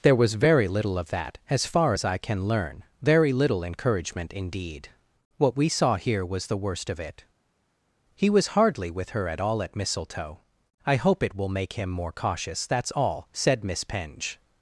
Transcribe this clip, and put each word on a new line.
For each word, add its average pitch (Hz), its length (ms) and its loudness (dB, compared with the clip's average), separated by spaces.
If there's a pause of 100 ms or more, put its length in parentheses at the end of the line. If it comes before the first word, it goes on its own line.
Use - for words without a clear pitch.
"There 139 120 8
was 113 180 4
very 127 340 4
little 98 300 -2
of 87 140 -6
that, 87 260 -6 (100)
as 135 200 0
far 160 260 2
as 98 140 0
I 92 140 -2
can 98 280 -2
learn; 92 380 -2 (180)
very 151 300 4
little 123 320 2
encouragement 87 680 -2
indeed! 87 580 -8 (480)
What 131 180 2
we 147 120 2
saw 127 280 2
here 101 280 0
was 92 220 -4
the 107 100 -2
worst 95 320 -4
of 92 120 -6
it. - 240 -12 (880)
He 202 160 2
was 202 260 4
hardly 196 340 2
with 90 200 -6
her 98 180 -2
at 82 120 -6
all 107 220 0
at - 140 -6
Mistletoe." 87 640 -6 (460)
"I 143 100 4
hope 180 260 2
it 107 120 -2
will 95 160 -2
make 95 240 -2
him 98 160 -4
more 87 220 -4
cautious; - 540 -4
that's 123 260 -2
all," 117 420 -2
said 127 280 0
Miss 95 220 -4
Penge. - 560 -8 (200)